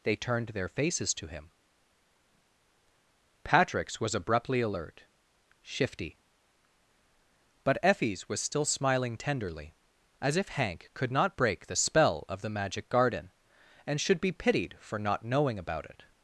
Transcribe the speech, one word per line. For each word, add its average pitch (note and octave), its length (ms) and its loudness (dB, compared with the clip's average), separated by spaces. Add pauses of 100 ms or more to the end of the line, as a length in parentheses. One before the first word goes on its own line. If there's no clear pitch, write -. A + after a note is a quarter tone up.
They G#2+ 120 0
turned A#2 340 -4
their G2+ 180 -4
faces C#3 480 -2
to - 120 -12
him. D#2 240 -14 (1900)
Patrick's - 560 2
was A2 160 -2
abruptly A#2+ 460 0
alert, F#2+ 420 -6 (580)
shifty. - 560 -6 (1500)
But C3+ 200 4
Effie's C#3 440 2
was G#2+ 140 -2
still D3 240 -2
smiling B2+ 520 0
tenderly, F2 580 -6 (460)
as D3 160 0
if G3 120 -2
Hank G#2 440 -2
could B2 180 -2
not D#3+ 260 2
break A2 300 2
the - 80 -6
spell A2+ 520 4
of F#2+ 140 -6
the A2 80 -4
magic G2+ 400 -4
garden B2 420 4 (540)
and D3 140 -2
should F#3+ 220 2
be F#3 100 2
pitied D#3 480 0
for - 200 -8
not G#2 260 0
knowing B2+ 320 2
about E2 280 -6
it. - 180 -18 (200)